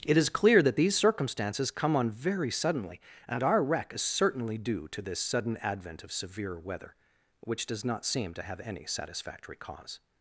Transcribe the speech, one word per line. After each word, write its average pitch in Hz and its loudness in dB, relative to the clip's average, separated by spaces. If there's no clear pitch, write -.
It 156 6
is 156 4
clear 208 8
that 127 4
these 196 4
circumstances 127 2
come 151 2
on 120 2
very 139 -2
suddenly, 110 -2
and 123 -2
our 180 6
wreck 139 -2
is - -6
certainly 117 0
due 101 -2
to - -8
this 92 -6
sudden 113 0
advent 92 -6
of - -12
severe 95 -6
weather, 87 -10
which - -4
does 107 -6
not 120 -4
seem 95 -2
to 90 -8
have 92 -8
any 101 -8
satisfactory - -10
cause. - -14